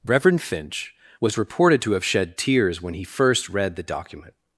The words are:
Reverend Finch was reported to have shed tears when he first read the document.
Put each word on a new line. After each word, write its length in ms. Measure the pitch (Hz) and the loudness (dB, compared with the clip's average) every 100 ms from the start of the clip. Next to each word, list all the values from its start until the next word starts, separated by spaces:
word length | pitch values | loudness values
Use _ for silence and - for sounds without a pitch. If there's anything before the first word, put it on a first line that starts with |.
Reverend 360 | - 135 180 175 | 2 2 4 2
Finch 540 | - 82 76 - - _ _ _ | -2 -8 -8 -12 -12 _ _ _
was 180 | 113 110 | -2 0
reported 440 | 104 - 175 143 | -4 4 4 4
to 100 | 110 | 2
have 140 | 95 | -2
shed 320 | - 107 90 - | 0 0 -2 -4
tears 440 | - 127 95 80 | 0 2 2 -2
when 120 | 87 | -8
he 100 | 85 | -10
first 460 | 95 - 131 120 - | -10 0 2 2 -2
read 260 | 101 98 | -2 -2
the 80 | 87 | -4
document. 500 | 85 76 - 78 76 _ _ | -8 -8 -8 -18 -20 _ _